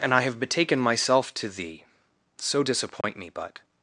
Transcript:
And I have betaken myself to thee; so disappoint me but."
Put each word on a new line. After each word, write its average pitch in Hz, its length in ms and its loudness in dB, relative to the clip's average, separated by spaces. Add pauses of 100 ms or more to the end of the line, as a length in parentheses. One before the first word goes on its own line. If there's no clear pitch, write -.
And 131 140 4
I 127 60 6
have 123 180 -2
betaken 143 400 2
myself 123 560 2
to - 120 -4
thee; 90 360 -10 (560)
so - 240 0
disappoint 117 560 -2
me 90 120 -12
but." 82 300 -10 (240)